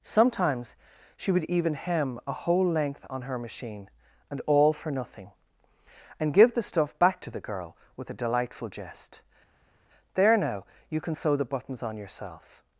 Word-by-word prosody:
Sometimes 180 - +3 0.4
she - - 0
would 180 -2 +2
even 170 -2 +1
hem 145 -6 -2
a 140 - -3
whole 180 +5 +2
length 150 -4 -1
on 130 -1 -6
her 130 0 -4
machine, 110 -4 -5 0.4
and 140 - -6
all 150 +1 +6
for 155 0 -7
nothing, 120 -7 -7 0.9
and 155 -2 0
give 225 +5 +9
the 235 - 0
stuff 155 -6 0
back 185 +1 +5
to - - -6
the - - -8
girl 90 -6 -8 0.2
with - - -10
a - - -6
delightful 120 +1 -2
jest: - - -8 0.9
"There 215 +4 +6
now 100 - -2 0.2
you 155 0 -2
can 160 -2 -4
sew 150 -1 +2
the 140 - -1
buttons 130 -1 -5
on 110 -2 -5
yourself!" 105 -2 -10
145 Hz, 170 wpm, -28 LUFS, 120-175 Hz, 0.9 s, give